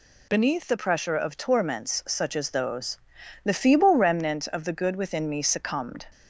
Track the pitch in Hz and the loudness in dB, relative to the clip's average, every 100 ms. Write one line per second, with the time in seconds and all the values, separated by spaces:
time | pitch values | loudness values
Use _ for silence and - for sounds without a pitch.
0 | _ _ _ 208 240 330 - - 190 165 | _ _ _ 2 4 0 -2 -2 0 -2
1 | - 156 156 - - 247 165 117 - - | 0 -2 -4 -6 0 0 2 -4 -4 -6
2 | - - 160 156 139 135 123 120 - - | -4 -4 -2 -4 -4 -4 -4 -6 -8 -10
3 | _ - - - 208 190 262 294 381 302 | _ -20 -20 -6 -4 2 4 6 6 6
4 | 180 170 156 151 - 175 160 165 185 185 | 4 2 0 -4 -4 -6 -6 -2 -2 -2
5 | 190 160 156 147 147 - - 147 123 - | -4 -2 -2 -2 -2 -2 -4 -6 -6 -12
6 | - _ | -16 _